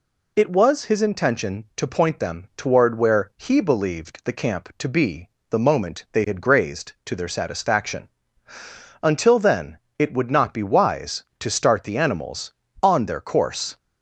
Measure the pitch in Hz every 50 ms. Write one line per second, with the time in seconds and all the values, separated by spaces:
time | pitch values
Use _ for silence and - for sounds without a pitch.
0 | _ _ _ _ _ _ _ 214 214 208 180 185 220 262 294 294 - - 214 202
1 | 220 214 196 - - 135 117 - - 98 95 107 110 _ _ - 151 135 - -
2 | 165 160 156 _ 113 90 82 85 92 _ _ - - 135 127 127 123 120 117 113
3 | 117 113 110 104 98 _ _ _ - - 254 294 214 160 131 104 98 92 87 -
4 | - - - - _ - - - - 123 101 85 _ - - _ - 135 123 175
5 | 151 101 76 80 87 _ _ _ _ _ - 110 117 139 156 127 95 85 82 -
6 | - _ - 113 104 104 101 90 - 123 139 131 90 71 71 - - - _ _
7 | _ - - 87 87 82 - - 90 82 82 - - - 110 104 104 - - -
8 | - _ _ _ _ _ _ _ _ _ - - - - - - - - - _
9 | - 156 151 - - 233 240 226 196 202 131 92 76 73 80 _ _ _ _ -
10 | 151 143 - 127 123 117 131 151 127 104 _ 113 104 98 120 180 202 127 80 69
11 | 71 73 - - _ _ _ _ - 113 - - - 135 113 98 - 107 101 127
12 | 165 147 101 80 67 - - - - - _ _ _ _ _ - - 196 180 147
13 | 110 - 82 73 _ - - 147 85 - - - - - - _ _ _ _ _